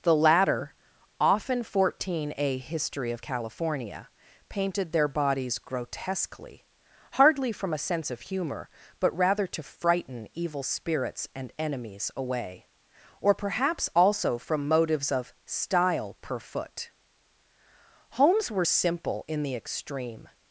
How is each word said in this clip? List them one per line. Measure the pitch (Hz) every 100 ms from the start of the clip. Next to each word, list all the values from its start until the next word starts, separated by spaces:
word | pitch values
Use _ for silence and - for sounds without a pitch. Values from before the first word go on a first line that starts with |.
The | 175
latter | 156 156 170 190 120 143 _ _ _ _ _
often | 156 202 - 247
fourteen | 226 196 190 - - 170 147
A | - 143 131
HISTORY | 127 160 - 147 120
OF | 117
CALIFORNIA | - 127 113 - 165 147 113 78 113 _ - _ _
painted | 202 196 196 175
their | 156 147
bodies | 143 143 135 127 -
grotesquely, | - 127 120 - - 190 - - - - _ _ _ _ -
hardly | - 285 277 262
from | 208 180
a | 156
sense | - 170 156
of | 123
humor, | - 190 165 101 - - - _
but | 185
rather | 170 185 202
to | 190 -
frighten | - - 170 175 - 123 110
evil | - 170 147
spirits | 131 - - 151 120 - -
and | 135 131 -
enemies | 156 131 117 98 -
away, | - 127 123 98 92 _ _ _ _ - _
or | 202
perhaps | 196 202 196 277 339 -
also | 175 190 208 151 120
from | - 156 143
motives | 160 160 151 139
of | 131 123 _
"style | - - - 180 180 156 104 -
per | - 120
foot | - 131 - - - _ _ _ _ _ _ _ _ _ _ _ _
Homes | - 302 427 -
were | 202
simple | 175 - 175 170 131 104 -
in | 151
the | 147
extreme. | 123 - - - 139 123 113 107 _ _